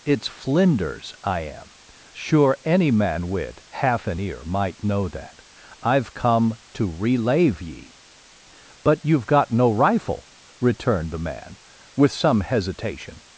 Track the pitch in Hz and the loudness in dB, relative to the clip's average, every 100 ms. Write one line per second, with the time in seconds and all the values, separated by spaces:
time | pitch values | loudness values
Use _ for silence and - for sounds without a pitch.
0 | - 139 - - - 147 190 127 80 55 | 0 -2 -2 -8 -2 2 4 2 -2 -8
1 | - - 101 87 76 71 - - - - | -14 -8 -4 -4 -6 -12 -20 -20 -20 -20
2 | - - - 156 139 131 160 180 160 110 | -20 -16 0 4 4 2 0 2 4 4
3 | 98 82 87 95 65 - - - 135 120 | 2 0 -4 -4 -6 -10 -16 -4 -2 0
4 | - 85 98 71 76 98 95 - 104 101 | -4 -6 -6 -8 -6 -2 -2 -4 -2 -2
5 | 92 69 65 - - - - - 117 139 | -4 -8 -16 -20 -20 -20 -20 -6 0 0
6 | 117 - 120 117 113 110 - - 101 80 | -2 -2 0 2 2 -2 -14 -6 -4 -2
7 | 110 127 113 147 170 92 85 65 - - | -2 0 0 2 2 0 -10 -14 -18 -20
8 | - - - - - - - - 151 156 | -20 -20 -20 -20 -20 -20 -20 -4 0 0
9 | 147 156 107 147 131 117 123 107 151 233 | 2 0 4 2 4 2 2 4 2 2
10 | - - - - - - 123 113 - 95 | -2 -8 -8 -20 -20 0 0 2 0 0
11 | 82 80 85 58 - - - - - - | -2 -6 -8 -8 -14 -20 -20 -20 -10 2
12 | 143 - 160 113 90 123 95 87 107 69 | 2 2 2 2 0 -2 -2 -6 -8 -10
13 | - 80 - | -16 -20 -20